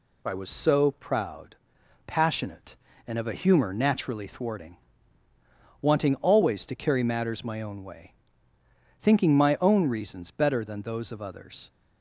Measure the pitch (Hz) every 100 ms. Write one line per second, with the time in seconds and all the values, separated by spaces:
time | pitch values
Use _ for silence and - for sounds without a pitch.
0 | _ _ 120 95 95 - 160 143 143 -
1 | - 123 92 78 78 _ _ _ _ _
2 | - - 160 - 104 80 - - _ _
3 | - 113 113 - 185 180 101 98 139 185
4 | - 110 98 - 120 107 80 87 _ _
5 | _ _ _ _ _ _ _ _ 147 147
6 | 147 135 175 214 170 101 - - - 131
7 | 120 117 117 110 117 110 107 101 95 82
8 | - _ _ _ _ _ _ _ _ _
9 | - 220 170 143 147 147 185 214 156 113
10 | 104 95 90 - 147 127 104 104 104 113
11 | 117 107 101 92 90 - - _ _ _